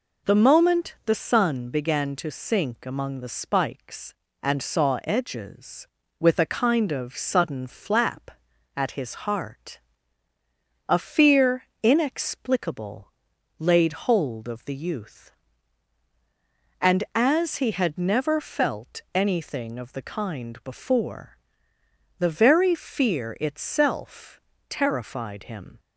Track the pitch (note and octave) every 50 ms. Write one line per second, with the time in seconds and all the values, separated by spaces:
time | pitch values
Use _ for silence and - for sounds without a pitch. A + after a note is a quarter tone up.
0 | _ _ _ _ _ - G3+ G#3 G#3+ B3+ D4 E4 E4+ F4 F4 F4 E4 - - _
1 | _ - A3 - - - - A3+ G3 E3 C#3 B2+ A#2+ B2 C3 D3+ D3 D#3 D#3 D3
2 | C#3+ C#3 C#3 - - D#3 - - - - A3+ G3+ D#3+ B2 A#2 _ - C3 C3 C#3
3 | C3+ C#3 C3+ C3 B2 A#2+ - - - _ - F#3+ E3 A#2 - _ _ - - -
4 | - - _ _ _ _ _ _ - C3+ D3 C#3 - - - F3 D3+ C#3 C3 A#2
5 | - - F#3 B3 B3+ - - A#2 G2+ F#2+ - - - - - - - _ _ _
6 | _ _ _ _ D#3+ E3 D#3 - D#3+ - - - B3 A#3+ A#3 A#3 A3 F3+ D3 C3
7 | B2+ A#2+ - - - - - F#3 E3+ D#3 C#3+ C3 B2+ B2+ - - - - G3+ A3+
8 | A#3+ D#3 - - _ - - _ _ _ _ _ _ _ _ C#3 C#3 C3 - C#3+
9 | B2+ A#2 - - - G#3 G#3 F#3+ B2 G#2+ A2+ _ _ - - - _ _ _ _
10 | _ _ _ _ _ _ _ _ _ _ _ _ _ _ _ _ _ - F3 F3
11 | - - - - D4+ D4 C#4+ C#4 C4 B3+ B3+ B3+ - _ _ _ - A3 C#4 E4+
12 | D#4 C4 _ - - - - _ _ - C4 - - F3 C#3 - A2 G2+ G2+ G#2
13 | - _ _ _ _ _ _ _ _ _ _ _ D#3 E3+ F3 F3 E3 D#3+ D#3+ -
14 | - - A#3+ G3+ D#3 B2+ A2+ A2 A2 A#2+ A#2 A2+ _ - C#3 C3+ D#3 F3+ E3 A#2
15 | G#2+ - - - - - _ _ _ _ _ _ _ _ _ _ _ _ _ _
16 | _ _ _ _ _ _ _ _ _ _ _ _ _ _ _ _ - F#3 F#3 F#3
17 | - _ _ A3 A#3+ C4 D4+ E4 E4+ D#4 - - C#4 A#3 - - F#3 E3 D3+ -
18 | F3 F#3 G3+ B3 C4+ D#4 D#4 D#4 - - - - - D3 A2+ G#2+ A#2+ _ - -
19 | _ _ _ F#3 G3+ G#3 F#3 E3+ D#3 - - C3 A#2 A2+ A2+ B2 B2+ B2 - C3+
20 | - - - - G#3 F#3+ E3 C3 A#2+ A#2 A#2 - _ C3+ B2+ - - - B3+ A#3+
21 | F#3 A#2+ G2 - - - _ _ _ _ _ _ _ _ _ _ _ _ _ _
22 | _ _ _ _ F3 E3+ D3+ - A3 B3+ D#4 F4 F#4 F#4 F4 - - - - -
23 | C4+ A#3 F3+ C3+ A2+ A2+ - - - - - - - - - - D4 C4+ D#3+ -
24 | - - - - - - - _ _ _ _ _ _ _ - - - - D#3 B2+
25 | A2+ - - B2+ A#2 G#2+ G2+ G2+ - - A#2 G#2 F2 - - - _ _ _